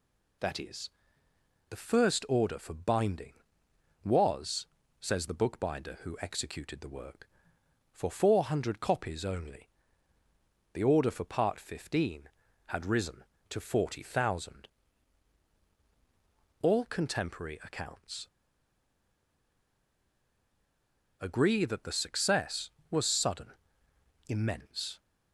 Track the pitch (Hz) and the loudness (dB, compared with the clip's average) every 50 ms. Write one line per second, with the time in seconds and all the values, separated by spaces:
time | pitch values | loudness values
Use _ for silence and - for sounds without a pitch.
0 | _ _ _ _ _ _ _ _ - 92 - - 73 - - - - - _ _ | _ _ _ _ _ _ _ _ -4 -4 -2 -4 -10 -10 -10 -12 -12 -14 _ _
1 | _ _ _ _ _ _ _ _ _ _ _ _ _ _ - - - - - 233 | _ _ _ _ _ _ _ _ _ _ _ _ _ _ -14 -14 -4 2 4 6
2 | 240 196 - - - - 135 120 113 98 82 - - - 82 80 90 - 113 110 | 6 6 4 0 0 2 4 4 4 2 0 -6 -8 -10 -10 -4 0 2 2 4
3 | 110 104 90 82 - - - _ _ _ _ _ _ _ _ _ _ _ _ _ | 2 0 -2 -4 -8 -14 -16 _ _ _ _ _ _ _ _ _ _ _ _ _
4 | _ 98 117 165 202 127 80 65 73 - - - - _ _ _ _ _ _ _ | _ 4 4 6 6 4 0 -2 -6 -6 -8 -8 -8 _ _ _ _ _ _ _
5 | - - 104 90 82 - 85 - 113 - - - - 87 73 69 67 - 67 - | -2 -2 0 0 0 -4 0 0 0 0 0 -2 -4 -4 -4 -6 -8 -10 -12 -10
6 | - 90 82 - - - - - - 73 - 85 71 - 76 71 76 69 69 67 | -10 -10 -8 -8 -8 -6 -6 -6 -6 -6 -8 -12 -10 -12 -12 -14 -12 -12 -12 -12
7 | 62 67 - _ - _ _ _ _ _ _ _ _ _ _ _ _ _ _ - | -12 -12 -16 _ -20 _ _ _ _ _ _ _ _ _ _ _ _ _ _ -4
8 | - 87 - - - 202 220 196 151 113 156 147 120 117 104 - - - 175 - | -4 -4 0 4 6 6 6 6 4 2 0 0 0 -2 -4 -2 0 0 0 0
9 | - - 80 78 90 98 95 90 80 76 69 - - _ _ _ _ _ _ _ | 0 -8 -6 -4 -4 -4 -4 -4 -6 -8 -12 -16 -20 _ _ _ _ _ _ _
10 | _ _ _ _ _ _ _ _ _ _ _ _ _ _ _ 85 104 127 151 160 | _ _ _ _ _ _ _ _ _ _ _ _ _ _ _ 2 4 6 6 8
11 | 135 113 - - 87 _ - - 113 104 - - - - 85 73 - - - 156 | 6 4 0 -2 -8 _ 0 2 2 2 0 -4 -12 -12 -12 -12 -6 0 2 2
12 | 160 107 78 73 71 - _ _ _ _ _ _ _ - - 87 82 92 113 120 | 2 2 -2 -8 -16 -20 _ _ _ _ _ _ _ -6 -6 -4 0 2 2 2
13 | 95 78 - - - _ _ _ _ _ - 110 - - - 117 90 76 - - | 2 0 -8 -12 -20 _ _ _ _ _ -8 -8 -6 2 2 2 2 2 -4 -12
14 | - - - 127 123 113 95 82 - - - 71 - - _ _ _ _ _ _ | -14 -4 -2 0 2 2 0 -2 -4 -10 -16 -20 -20 -20 _ _ _ _ _ _
15 | _ _ _ _ _ _ _ _ _ _ _ _ _ _ _ _ _ _ _ _ | _ _ _ _ _ _ _ _ _ _ _ _ _ _ _ _ _ _ _ _
16 | _ _ _ _ _ _ _ _ _ _ _ _ - 165 208 233 240 - - 180 | _ _ _ _ _ _ _ _ _ _ _ _ 2 4 4 4 2 -2 -2 -2
17 | 160 135 - 113 98 85 - - 87 78 76 - - - - - 85 - - - | -2 0 0 -4 -4 -4 -6 -8 -8 -8 -10 -10 -14 -14 -10 -10 -10 -10 -10 -16
18 | _ - - - - _ _ _ _ _ _ _ _ _ _ _ _ _ _ _ | _ -14 -14 -14 -14 _ _ _ _ _ _ _ _ _ _ _ _ _ _ _
19 | _ _ _ _ _ _ _ _ _ _ _ _ _ _ _ _ _ _ _ _ | _ _ _ _ _ _ _ _ _ _ _ _ _ _ _ _ _ _ _ _
20 | _ _ _ _ _ _ _ _ _ _ _ _ _ _ _ _ _ _ _ _ | _ _ _ _ _ _ _ _ _ _ _ _ _ _ _ _ _ _ _ _
21 | _ _ _ _ - 92 - 117 143 196 226 214 180 113 110 - _ - - - | _ _ _ _ -8 -4 2 4 4 4 4 2 2 0 -2 -6 _ -6 -4 -4
22 | - - - - - - 202 160 82 - - - - - _ _ _ _ 160 156 | -6 -4 -4 0 2 4 4 4 2 -2 -8 -8 -8 -10 _ _ _ _ -2 0
23 | 131 - - - - 123 95 - - - - _ _ _ _ _ _ _ _ _ | 2 2 0 2 2 0 0 -2 -10 -18 -20 _ _ _ _ _ _ _ _ _
24 | _ _ _ _ _ - 117 107 110 110 95 73 - _ - - - - - - | _ _ _ _ _ -4 -2 0 2 0 0 -2 -8 _ -10 -10 -8 -8 -10 -14
25 | _ _ _ _ _ _ | _ _ _ _ _ _